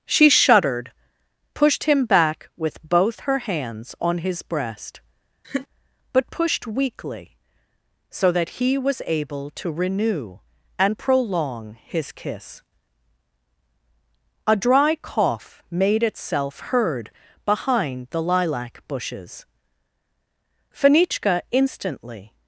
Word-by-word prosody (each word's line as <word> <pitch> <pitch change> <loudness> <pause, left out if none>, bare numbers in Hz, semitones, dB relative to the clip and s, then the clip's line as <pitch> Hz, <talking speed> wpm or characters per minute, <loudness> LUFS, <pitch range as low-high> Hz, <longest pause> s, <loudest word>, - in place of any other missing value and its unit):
She 305 -2 +8
shuddered, 160 - +6 0.6
pushed 295 0 +3
him 285 -3 +4
back 165 -8 +3
with 160 -2 -4
both 175 +8 +2
her 270 -1 0
hands 135 - -6
on 175 0 0
his 180 0 -3
breast, 125 -10 -6 1.1
but 260 -1 +2
pushed 335 -6 -1
weakly, 260 +3 -5 0.7
so 185 -3 +2
that 175 +6 -3
he 260 +2 +2
was 275 0 -1
able 145 -2 -4
to 170 - -6
renew 180 - -2 0.4
and 200 +3 +2
prolong 160 - -1
his 160 -4 -5
kiss. - - -10 1.8
A 220 0 +5
dry 270 +9 +4
cough 315 - -3
made 195 +6 +1
itself 145 -10 -2
heard 165 - -1 0.3
behind 205 - 0
the 165 0 -2
lilac 165 -9 -1
bushes. - - -8 1.3
Fenichka 280 - +4
instantly 135 - -3
185 Hz, 100 wpm, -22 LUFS, -, 1.8 s, She